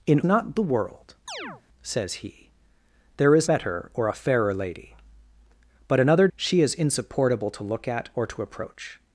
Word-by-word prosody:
In 150 -2 +5
not 215 +6 +2
the 220 - 0
world,' 130 - -4 0.7
says - - -4
he,' - - -15 0.7
there 145 +2 +7
is 160 0 +3
better 140 - -2
or 120 -3 -1
a 105 - 0
fairer 115 -7 0
lady.' 95 -3 -9 0.9
But 135 - +2
another 160 +9 +6
she 180 -3 +2
is 145 - +3
insupportable 130 -8 0
to 105 - -11
look 110 +4 -6
at 120 -1 -4
or - - -1
to - - -10
approach. - - -11
135 Hz, 155 wpm, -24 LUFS, 110-160 Hz, 0.9 s, there